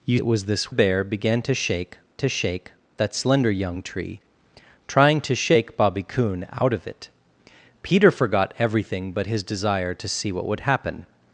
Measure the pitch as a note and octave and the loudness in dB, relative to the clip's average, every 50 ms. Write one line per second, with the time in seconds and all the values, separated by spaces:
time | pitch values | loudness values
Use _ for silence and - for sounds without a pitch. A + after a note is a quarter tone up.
0 | _ - A#2+ A#2 - A#2+ A#2 G#2+ G2 G2+ G#2 F#2+ - - B2+ A#2+ G#2+ F#2+ F#2 F#2+ | _ 0 0 0 2 2 0 0 0 -2 -2 -2 -4 -4 2 4 4 4 4 2
1 | G2 G2 G#2+ G2+ G#2+ A2 A2+ A#2+ A#2 - C3 - - - G2+ F2 F2+ _ - - | 0 -2 -4 -2 0 0 0 0 0 -2 -2 -2 -2 -4 -4 -4 -4 _ -12 -20
2 | _ _ _ - - C3 - - - G2 F2 F#2 _ - _ _ _ _ _ - | _ _ _ -4 -4 -2 -2 -2 -2 -2 -4 -4 _ -14 _ _ _ _ _ -2
3 | A2 G#2 - - - B2+ C3+ C#3 B2+ A2+ G2+ F#2+ F#2+ F2+ F2 F#2 F#2 - - F#2+ | -2 -2 -2 -2 2 2 2 4 4 2 2 0 -2 -4 -4 -8 -10 -8 -8 -8
4 | F2 F#2 F#2 - _ _ _ _ _ _ _ - - - - _ _ - - C3+ | -8 -8 -10 -14 _ _ _ _ _ _ _ -20 -20 -20 -20 _ _ 0 4 6
5 | C#3 D3 D#3 D3+ - - B2+ - - - E3+ A2+ A2 - - - G#2+ G2+ F#2 G2 | 6 6 4 2 0 -2 -2 -2 2 4 4 4 4 0 0 2 2 2 2 -2
6 | F#2 - - B2+ A#2+ G#2+ F#2 F2+ F#2 - - B2 B2 C3 A#2 F2+ - - - _ | -8 -4 -2 -2 0 0 -2 -4 -8 -10 -4 0 0 0 0 -2 -6 -12 -14 _
7 | - - _ _ _ _ _ _ _ - - - - _ _ _ - - E3+ G3 | -20 -20 _ _ _ _ _ _ _ -20 -20 -20 -20 _ _ _ -2 0 4 6
8 | G#3 F3+ - - C3+ G2+ G#2 G2 F#2+ - - - A#2 A2+ G#2+ A2 G2 - G#2 F#2 | 6 6 6 6 0 2 2 0 0 0 0 -2 -2 0 2 0 -2 -2 -6 -6
9 | F#2 F#2+ F2 G#2 G2 G2 A2+ G#2+ F#2+ - G#2+ F#2+ G2 G#2+ G2+ F#2+ F#2 F2+ F2+ - | -6 -6 -4 -4 -4 -2 -4 -4 -4 -4 -6 -2 -2 -2 0 0 -2 -4 -6 -6
10 | - G2+ - - - G#2 F2+ F2+ F2+ - G#2 G#2 - C#3 C3+ - - E2+ D#2+ E2 | -8 -8 -6 -4 -4 -4 -4 -4 -4 -4 -6 -4 0 -2 -2 -2 -2 -8 -8 -8
11 | F2 _ _ _ _ _ | -16 _ _ _ _ _